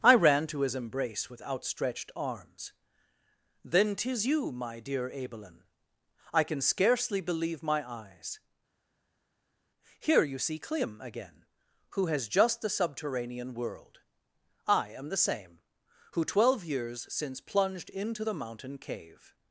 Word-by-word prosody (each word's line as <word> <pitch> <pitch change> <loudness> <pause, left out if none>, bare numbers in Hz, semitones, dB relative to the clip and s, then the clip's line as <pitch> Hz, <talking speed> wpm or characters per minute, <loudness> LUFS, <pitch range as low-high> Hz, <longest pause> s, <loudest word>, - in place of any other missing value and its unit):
I 255 +3 +12
ran 155 -7 +6
to 150 -2 -4
his 135 -3 +2
embrace 125 -3 -3
with 125 -2 -14
outstretched 135 -2 -3
arms. - - -6 0.9
"Then 200 +4 +4
'tis 235 +2 0
you, 295 +2 +2
my 120 -2 -6
dear 130 +1 -3
Abelin! 105 -10 -10 0.7
I 160 -1 +6
can 155 -1 -3
scarcely 220 - +4
believe 165 -3 -2
my 150 -3 0
eyes. 115 - -9 1.6
Here 315 - +6
you 135 -3 -3
see 155 +4 0
Klim 140 - -3
again, 110 - -11 0.4
who 190 -2 +1
has 140 -8 0
just 230 - +5
the 215 - -1
subterranean 130 - -2
world. 120 0 -7 0.7
I 105 - +4
am 135 +6 -9
the 195 - -3
same, 95 - +1 0.5
who 165 - +1
twelve 230 +3 +4
years 120 -7 -4
since 135 -4 -3
plunged 190 -3 0
into 215 +2 -4
the 220 -1 -1
mountain 115 +5 -8
cave." 80 -10 -11
145 Hz, 135 wpm, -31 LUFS, 120-195 Hz, 1.6 s, I